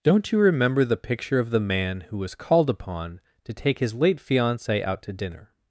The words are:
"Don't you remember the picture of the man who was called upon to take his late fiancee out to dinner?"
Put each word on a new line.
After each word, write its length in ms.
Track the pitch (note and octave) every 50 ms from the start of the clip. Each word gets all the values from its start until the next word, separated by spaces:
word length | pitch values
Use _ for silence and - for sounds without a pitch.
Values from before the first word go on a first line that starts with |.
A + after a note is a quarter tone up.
| _
"Don't 280 | D3+ F3+ G#3+ G#3 -
you 80 | A3+ G#3+
remember 440 | G#3 F#3+ E3+ C3+ B2 B2+ C3 C#3 C3+
the 140 | A#2+ A#2
picture 400 | - - - B2 - - - C#3
of 140 | B2+ A#2+ A#2
the 80 | A#2 A2
man 420 | G#2 G2 F#2+ F#2+ F#2+ F#2 F#2+ F#2+ E2+ -
who 80 | A2
was 160 | G2+ F#2+ F2+ -
called 380 | - - - D#3+ E3+ D#3+ C#3
upon 500 | A2+ - - F#2+ F2+ E2 E2 E2+ E2+ F#2 _ _ _ _ _
to 100 | - A2
take 240 | - - C#3+ C3
his 160 | - C3 A2+ A2
late 260 | A#2+ D3+ F#3 F#3 -
fiancee 640 | - - C3+ B2+ A#2+ A#2 A#2+ A#2 - - G#2+ G#2 F#2
out 200 | F#2+ F#2+ - -
to 100 | - G2
dinner?" 380 | F#2+ G2+ F2+ E2 D#2+ - _ _ _ _ _